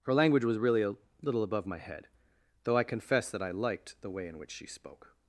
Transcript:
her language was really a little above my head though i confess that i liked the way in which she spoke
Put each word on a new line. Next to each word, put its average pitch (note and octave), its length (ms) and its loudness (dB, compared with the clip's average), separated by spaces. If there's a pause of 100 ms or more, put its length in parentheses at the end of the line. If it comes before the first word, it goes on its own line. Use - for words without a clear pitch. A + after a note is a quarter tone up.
her C3 120 0
language C#3+ 300 6
was A#2 120 2
really A2+ 240 4
a G2+ 140 0 (260)
little A#2+ 220 0
above G2+ 240 -2
my F#2 100 -6
head - 300 -12 (560)
though A#2+ 140 2
i A#2+ 60 4
confess A#2 460 0
that F#2+ 140 -6
i F#2 80 -4
liked G#2 500 -4
the G#2 80 -10
way F#2 180 -6
in D#2+ 120 -12
which D2+ 140 -14
she - 140 -14
spoke - 480 -18 (140)